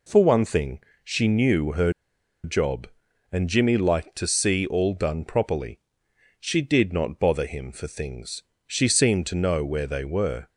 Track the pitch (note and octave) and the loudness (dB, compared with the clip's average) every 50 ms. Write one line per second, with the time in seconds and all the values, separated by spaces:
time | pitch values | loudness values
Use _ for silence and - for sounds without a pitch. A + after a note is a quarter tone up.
0 | _ - - G#3 G3 E3 A#2+ A2+ A3 - - E2 C#2+ C2+ B1+ - _ _ _ _ | _ 4 4 6 6 8 6 4 2 2 0 -2 -2 -2 -8 -12 _ _ _ _
1 | _ - - - A#2+ A2 G#2+ A2 B2 C3+ G#2 D#2+ D2 D2+ C#2+ E2 F2 F2 F2 _ | _ -8 -2 0 2 2 4 4 4 4 2 2 0 -2 0 0 0 0 0 _
2 | _ _ _ _ _ _ _ _ - E2 - F#2 D#2 C#2 C2 A#1+ A#1+ - - _ | _ _ _ _ _ _ _ _ -12 -4 -2 0 0 0 -2 -6 -10 -18 -20 _
3 | _ _ _ _ _ _ - F#2 F2+ E2+ F2+ A#2 A#2+ A#2+ A#2+ A2 F#2 F2+ E2+ E2+ | _ _ _ _ _ _ -4 -2 -2 2 2 2 4 4 2 2 2 2 2 0
4 | E2+ - _ - - - - - - G#2 F#2 F#2 F#2+ - - F2+ F#2 G2 G2 F#2 | -2 -8 _ -8 -6 -4 -4 0 0 0 2 0 0 -2 0 0 0 0 0 -2
5 | F2 D#2 D#2 D#2+ D#2+ - - A#2 A2 - E2+ D2 B1+ A#1 - _ _ _ _ _ | -4 -4 -4 -6 -8 -2 -2 -2 0 0 -4 -6 -6 -10 -14 _ _ _ _ _
6 | _ _ _ _ _ _ _ _ - - - E3 D3 - D3+ C3+ A2 F2+ F2 F2 | _ _ _ _ _ _ _ _ -10 -2 -2 -2 0 2 2 2 2 2 0 -2
7 | D2+ A1+ E2+ _ G2 F2 D#2 D2+ C#2+ - - C#2+ C2 B1+ - - - D2+ - - | -2 -2 -2 _ 2 2 2 2 -2 -4 -6 -10 -10 -10 -12 -12 -12 -12 -8 -8
8 | D#2 C#2 B1+ A#1+ - - - - _ _ _ _ _ _ - - C3 A#2 - - | -8 -8 -8 -12 -12 -12 -14 -14 _ _ _ _ _ _ -2 0 0 2 4 4
9 | C3+ A#2+ G#2+ F#2 E2 - F#2+ F2 F#2 F2+ F2 D#2 D2 C#2+ D2+ D2+ D2 C#2 C#2+ C#2 | 4 4 4 2 0 -2 -2 0 0 0 0 0 -2 -2 -4 -4 -4 -4 -4 -6
10 | C2+ C#2 D#2+ G2 G#2 D#2+ B1 A#1 A#1 _ _ | -6 -4 -2 -2 -2 -2 -4 -6 -10 _ _